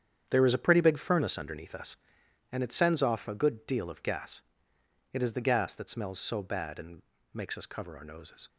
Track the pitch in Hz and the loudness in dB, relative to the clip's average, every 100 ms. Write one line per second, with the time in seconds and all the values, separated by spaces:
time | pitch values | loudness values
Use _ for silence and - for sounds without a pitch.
0 | _ _ _ 131 131 123 - 170 165 147 | _ _ _ 6 6 4 6 8 6 4
1 | - 175 107 - 73 78 87 - - - | 0 0 2 -2 -4 -10 -10 -10 -8 -10
2 | _ _ _ _ _ 127 123 - 170 165 | _ _ _ _ _ -4 -2 4 4 4
3 | 131 110 - 107 147 113 - 127 85 82 | 2 2 -4 0 0 0 -4 -2 -2 -4
4 | - 80 - - _ _ _ _ _ _ | -4 -4 -6 -14 _ _ _ _ _ _
5 | _ 127 123 110 117 120 98 - 104 - | _ -2 -2 0 0 2 0 -6 -8 -6
6 | 101 95 - 110 95 98 78 76 82 85 | -6 -4 -4 -4 -4 -6 -4 -8 -12 -14
7 | _ _ _ 113 95 - - - 87 76 | _ _ _ -10 -8 -8 -8 -10 -10 -12
8 | 76 80 82 - - | -14 -14 -16 -18 -20